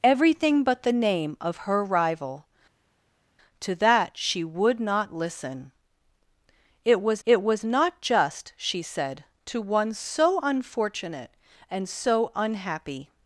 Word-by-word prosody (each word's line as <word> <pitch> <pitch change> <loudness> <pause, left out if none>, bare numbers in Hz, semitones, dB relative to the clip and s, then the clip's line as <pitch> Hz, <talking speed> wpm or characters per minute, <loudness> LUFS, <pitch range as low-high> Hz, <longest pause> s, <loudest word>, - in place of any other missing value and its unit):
'Everything 295 +2 +5
but 255 -1 0
the 240 - +2
name 185 -11 0
of 170 +1 -4
her 200 0 0
rival. 160 -7 -1 1.1
To 190 -2 -4
that 225 +5 +4
she 175 -3 -1
would 205 +9 +1
not 205 -3 -1
listen. 140 -6 -8 1.1
It 235 -3 +5
was 215 0 -1
it 235 -3 +6
was 220 +1 0
not 315 +10 +1
just, - - +1
she 180 -3 -3
said, 140 -2 -6 0.2
to 235 -2 -5
one 215 +1 0
so 335 - +1
unfortunate 220 - -4 0.4
and 190 0 -5
so 230 +4 0
unhappy. 160 -10 -5
210 Hz, 125 wpm, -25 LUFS, 170-240 Hz, 1.1 s, it